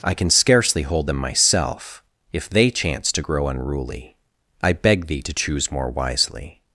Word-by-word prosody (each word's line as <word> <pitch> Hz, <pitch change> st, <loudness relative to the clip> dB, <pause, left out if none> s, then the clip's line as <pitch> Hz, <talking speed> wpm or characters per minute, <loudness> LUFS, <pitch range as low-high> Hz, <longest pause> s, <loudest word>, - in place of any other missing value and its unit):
I 90 Hz, -, -2 dB
can 90 Hz, -2 st, -3 dB
scarcely 120 Hz, -6 st, +5 dB
hold 75 Hz, +1 st, -4 dB
them 70 Hz, -, -3 dB
myself 65 Hz, -1 st, +1 dB, 0.3 s
if -, -, -7 dB
they 115 Hz, +5 st, +4 dB
chance 85 Hz, -, -2 dB
to -, -, -3 dB
grow 70 Hz, -2 st, -3 dB
unruly. 65 Hz, 0 st, -8 dB, 0.5 s
I 90 Hz, -, +2 dB
beg 90 Hz, -1 st, +1 dB
thee 75 Hz, -4 st, -6 dB
to -, -, -8 dB
choose 70 Hz, -3 st, -2 dB
more 65 Hz, -3 st, -5 dB
wisely.' 65 Hz, +1 st, -3 dB
75 Hz, 170 wpm, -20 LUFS, 65-90 Hz, 0.5 s, scarcely